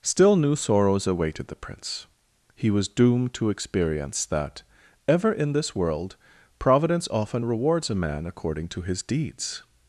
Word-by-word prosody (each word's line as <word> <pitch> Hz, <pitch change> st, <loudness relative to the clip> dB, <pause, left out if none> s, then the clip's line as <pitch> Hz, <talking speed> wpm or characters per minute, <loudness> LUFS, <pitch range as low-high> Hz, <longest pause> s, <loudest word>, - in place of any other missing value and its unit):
Still 200 Hz, +3 st, +7 dB
new 150 Hz, -4 st, +3 dB
sorrows 100 Hz, -7 st, +2 dB
awaited 85 Hz, -5 st, -2 dB
the -, -, -12 dB
prince. -, -, -9 dB, 0.5 s
He 110 Hz, -, 0 dB
was 100 Hz, -2 st, +1 dB
doomed 125 Hz, +3 st, +3 dB
to 110 Hz, -, -1 dB
experience 80 Hz, -7 st, -2 dB
that, 75 Hz, -3 st, -5 dB, 0.4 s
ever 205 Hz, +6 st, +4 dB
in 150 Hz, -8 st, -1 dB
this 150 Hz, -2 st, -1 dB
world, 90 Hz, 0 st, -3 dB, 0.4 s
Providence 165 Hz, +6 st, +3 dB
often 110 Hz, +2 st, -2 dB
rewards 140 Hz, +8 st, 0 dB
a 110 Hz, -, -2 dB
man 80 Hz, -3 st, -3 dB
according 85 Hz, -3 st, -6 dB
to 90 Hz, -, -8 dB
his 90 Hz, 0 st, -4 dB
deeds. 135 Hz, +3 st, -4 dB
105 Hz, 150 wpm, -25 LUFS, 90-145 Hz, 0.5 s, Still